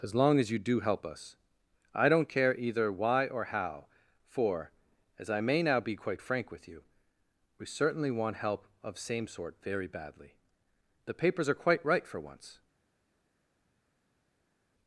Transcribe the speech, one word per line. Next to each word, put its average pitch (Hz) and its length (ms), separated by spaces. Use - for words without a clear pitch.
As 104 140
long 139 240
as 110 100
you 113 80
do 113 220
help 101 260
us - 300
I 120 160
don't 156 200
care 131 260
either 117 360
why 117 360
or 113 180
how, 85 400
for, 92 460
as - 100
I 107 120
may 135 200
now 139 200
be 107 160
quite 98 240
frank 127 280
with - 180
you, 82 160
we 104 60
certainly 147 440
want 110 280
help 104 280
of 104 160
same 117 300
sort 82 340
very 98 260
badly. 73 480
The 113 80
papers 170 360
are 143 40
quite - 320
right 160 220
for - 120
once. - 420